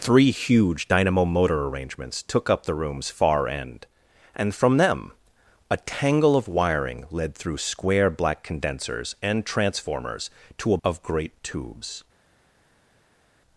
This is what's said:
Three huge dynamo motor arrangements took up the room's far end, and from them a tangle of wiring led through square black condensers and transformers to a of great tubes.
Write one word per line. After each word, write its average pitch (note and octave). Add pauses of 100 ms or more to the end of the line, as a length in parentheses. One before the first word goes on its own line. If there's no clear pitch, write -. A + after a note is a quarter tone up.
Three B2+
huge G#2+
dynamo F#2
motor E2+
arrangements C2+
took -
up F#2+
the E2+
room's D2
far D2+
end, B1+ (500)
and G#2
from C3
them G#2+ (580)
a G2
tangle D3
of B2
wiring D2+
led D#2+
through E2
square G2
black D#2
condensers C2+
and G#2
transformers C#2 (280)
to A2
a F#2
of F2
great D#2 (140)
tubes. A1+ (1500)